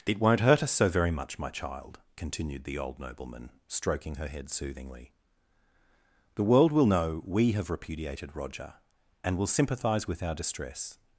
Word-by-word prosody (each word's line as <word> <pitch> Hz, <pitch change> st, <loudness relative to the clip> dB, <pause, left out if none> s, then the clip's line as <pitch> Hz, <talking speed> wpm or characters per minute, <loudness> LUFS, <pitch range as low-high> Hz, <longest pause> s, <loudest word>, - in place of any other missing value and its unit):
"It 105 Hz, 0 st, 0 dB
won't 110 Hz, +1 st, +6 dB
hurt 145 Hz, +7 st, +7 dB
us 145 Hz, -, 0 dB
so 100 Hz, -, +5 dB
very 85 Hz, -2 st, +2 dB
much, 70 Hz, -5 st, -6 dB
my -, -, -6 dB
child," 65 Hz, 0 st, -10 dB, 0.2 s
continued 70 Hz, -4 st, -7 dB
the 70 Hz, +1 st, -7 dB
old 65 Hz, -1 st, -7 dB
nobleman, -, -, -13 dB, 0.2 s
stroking 75 Hz, -, -3 dB
her 75 Hz, +2 st, -7 dB
head 70 Hz, -1 st, -11 dB
soothingly. 65 Hz, -3 st, -8 dB, 1.2 s
"The 105 Hz, -, 0 dB
world 130 Hz, +9 st, +8 dB
will 150 Hz, -2 st, +6 dB
know 80 Hz, -5 st, +2 dB
we 110 Hz, +5 st, +3 dB
have 105 Hz, -4 st, -3 dB
repudiated 80 Hz, -4 st, -8 dB
Roger, -, -, -9 dB, 0.5 s
and 90 Hz, -1 st, -1 dB
will 100 Hz, 0 st, 0 dB
sympathise 125 Hz, -7 st, +1 dB
with 90 Hz, 0 st, -5 dB
our 80 Hz, -2 st, -3 dB
distress. 85 Hz, 0 st, -6 dB
85 Hz, 165 wpm, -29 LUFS, 70-110 Hz, 1.2 s, world